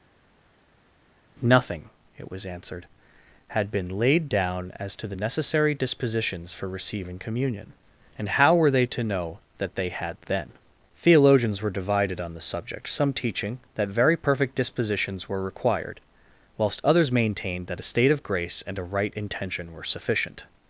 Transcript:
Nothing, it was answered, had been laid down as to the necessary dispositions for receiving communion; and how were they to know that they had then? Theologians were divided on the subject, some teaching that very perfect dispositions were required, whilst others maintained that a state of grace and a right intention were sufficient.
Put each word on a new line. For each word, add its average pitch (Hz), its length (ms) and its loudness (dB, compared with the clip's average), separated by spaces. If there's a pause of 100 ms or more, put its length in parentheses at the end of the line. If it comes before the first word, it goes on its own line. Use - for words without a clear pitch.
(1400)
Nothing, 117 400 4 (360)
it - 140 -12
was 95 140 -8
answered, 90 400 -10 (600)
had 107 220 0
been 92 280 -4
laid 143 300 2
down 92 520 -2
as 98 160 -6
to - 100 -10
the 98 100 -8
necessary 147 600 0
dispositions 110 800 -4
for - 140 -8
receiving 92 500 -4
communion; 117 560 -4 (440)
and 104 120 -4
how 143 240 6
were 160 160 6
they 127 160 4
to 120 180 -4
know 90 340 -4 (200)
that 92 180 -4
they 92 140 -2
had 85 260 -8 (120)
then? 95 180 -2 (560)
Theologians 139 600 6
were 107 80 0
divided 98 500 0
on 85 120 -6
the 82 80 -10
subject, - 480 -4
some 143 240 0
teaching 117 460 -4 (180)
that 104 140 0
very 127 260 4
perfect 135 400 0
dispositions 104 720 -2
were 98 160 -2
required, 95 560 -2 (560)
whilst 107 280 0
others 156 280 4
maintained 98 540 0
that 87 140 -6
a - 100 -2
state 123 200 4
of 147 140 0
grace 87 420 -2
and 95 120 -6
a 92 60 -6
right 98 300 -2
intention 95 600 -6
were 80 100 -12
sufficient. - 600 -4 (240)